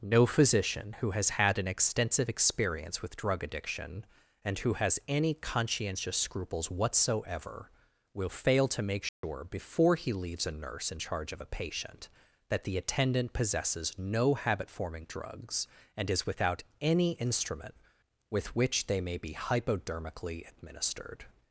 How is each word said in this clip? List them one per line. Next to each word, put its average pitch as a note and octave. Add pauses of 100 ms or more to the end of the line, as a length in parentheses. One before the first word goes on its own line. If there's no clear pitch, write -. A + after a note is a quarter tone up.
No A2+
physician G#2+
who A2
has G2+
had G2+
an F#2
extensive A#2+
experience F2
with A2
drug F#2+
addiction D#2 (360)
and G2
who A#2
has G2
any D3
conscientious G#2
scruples -
whatsoever - (420)
will F#2
fail C3+
to -
make G2+
sure D2+
before E3
he B2+
leaves F2+
a E2
nurse D2
in D#2+
charge D#2
of -
a -
patient - (400)
that G2+
the F#2+
attendant B2+
possesses E2+
no A2+
habit G#2+
forming E2+
drugs - (300)
and G2+
is -
without F2+ (160)
any E3+
instrument - (560)
with -
which B2
they F#2+
may F2
be D#2
hypodermically E2+
administered. - (260)